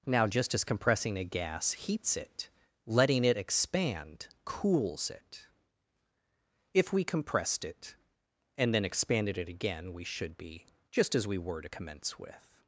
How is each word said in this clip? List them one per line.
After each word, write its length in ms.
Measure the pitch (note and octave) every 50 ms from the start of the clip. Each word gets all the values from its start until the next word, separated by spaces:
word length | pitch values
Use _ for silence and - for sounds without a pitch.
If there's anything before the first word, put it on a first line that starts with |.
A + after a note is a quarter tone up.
| _
Now 200 | C3+ B2+ A#2+ A2+
just 300 | G#2 F#2+ B2 B2 - -
as 80 | G#2 -
compressing 520 | - A2+ G#2 - A#2+ A2+ - - A#2 G2+
a 80 | F#2+ F#2
gas 500 | F2+ - - F2 D#2+ D#2+ E2 - - -
heats 440 | - - - G3+ A3 - - -
it, 320 | - - - _ - - - _ _ _ _ _ _ _
letting 360 | - A2 A#2+ C3 C3+ C#3 B2+ B2
it 140 | B2 A#2+
expand 960 | G#2+ F#2+ - - - - - - F#3 F#3 C#3+ G2 D#2 D2 D#2 D#2 - - - - _ _
cools 640 | - - - - G3+ F#3 D3+ A2 F2 D2+ - - -
it. 380 | - - _ _ - - - _ _ _ _ _ _ _ _ _ _ _ _ _ _ _ _ _ _ _ _ _ _ _ _ _ _
If 180 | F#3+ F3 -
we 100 | - G3
compressed 600 | F3 - - D#3+ D3 - - G#2 D#2+ - - - -
it 300 | - - _ - - - _ _ _ _ _ _ _ _ _ _ _ _ -
and 160 | C3 A#2+ A2+
then 100 | A2 G2
expanded 540 | F2+ - - - - A#2+ A2 G#2+ G2+ F#2+ F#2
it 100 | F2 E2+
again 460 | F2 F2 - G#2 F2 D#2+ E2+ F#2 E2+
we 100 | F2 E2+
should 320 | - - - F#2 D#2+ D#2+
be 300 | - F2 E2 D#2+ E2 - _ _ _ _ _
just 240 | - B3+ G3 - -
as 120 | C3 G2
we 120 | G2+ G2+ F#2
were 240 | E2+ F2+ E2+ D#2+
to 60 | D#2
commence 520 | - - - F2 D#2 D2+ D2 - - - -
with. 420 | - - - - - - _ _ _